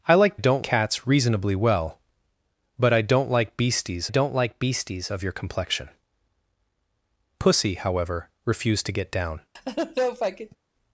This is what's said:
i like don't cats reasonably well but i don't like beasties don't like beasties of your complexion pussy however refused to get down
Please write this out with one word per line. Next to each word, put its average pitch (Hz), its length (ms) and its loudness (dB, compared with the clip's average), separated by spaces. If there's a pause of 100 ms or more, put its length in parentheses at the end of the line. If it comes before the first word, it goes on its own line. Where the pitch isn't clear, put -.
i 165 80 8
like 196 240 4
don't 127 300 2
cats - 440 -2
reasonably 113 480 2
well 95 460 0 (760)
but 120 160 4
i 113 80 4
don't 127 300 2
like 117 240 0
beasties 110 560 -2
don't 131 280 0
like 123 220 -2
beasties 98 540 -4
of 98 100 -6
your 92 120 -4
complexion - 560 -6 (1500)
pussy 110 340 2
however 87 560 -4 (140)
refused 113 420 0
to 101 60 -6
get 95 180 -6
down 85 300 -6 (1500)